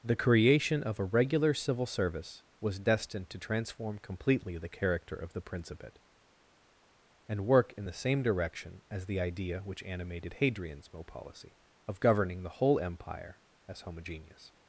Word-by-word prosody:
The 120 Hz, 0 st, +2 dB
creation 135 Hz, +7 st, +6 dB
of 110 Hz, -5 st, -4 dB
a 100 Hz, -, -1 dB
regular 135 Hz, +9 st, +4 dB
civil 130 Hz, -2 st, -1 dB
service 85 Hz, -8 st, -4 dB, 0.2 s
was 105 Hz, -3 st, -3 dB
destined 105 Hz, -2 st, 0 dB
to -, -, -11 dB
transform 110 Hz, +1 st, -5 dB
completely 95 Hz, -1 st, -1 dB
the 85 Hz, -, -9 dB
character 90 Hz, -1 st, -2 dB
of -, -, -11 dB
the -, -, -6 dB
Principate, 90 Hz, -2 st, -12 dB, 1.3 s
and 105 Hz, -2 st, -4 dB
work 130 Hz, 0 st, +6 dB
in 100 Hz, -, -8 dB
the 95 Hz, -, -7 dB
same 135 Hz, +8 st, 0 dB
direction 90 Hz, -8 st, -2 dB
as 95 Hz, -3 st, -7 dB
the 95 Hz, -1 st, -3 dB
idea 90 Hz, 0 st, -4 dB
which 95 Hz, -1 st, -10 dB
animated 90 Hz, -2 st, -9 dB
Hadrian's 90 Hz, -, -2 dB
mo -, -, -13 dB
policy, -, -, -16 dB, 0.3 s
of 95 Hz, -3 st, -7 dB
governing 100 Hz, -6 st, +3 dB
the 85 Hz, +6 st, -12 dB
whole 140 Hz, +2 st, +6 dB
Empire 90 Hz, 0 st, -9 dB, 0.3 s
as -, -, -12 dB
homogeneous. 80 Hz, -2 st, -13 dB
100 Hz, 155 wpm, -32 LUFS, 90-120 Hz, 1.3 s, creation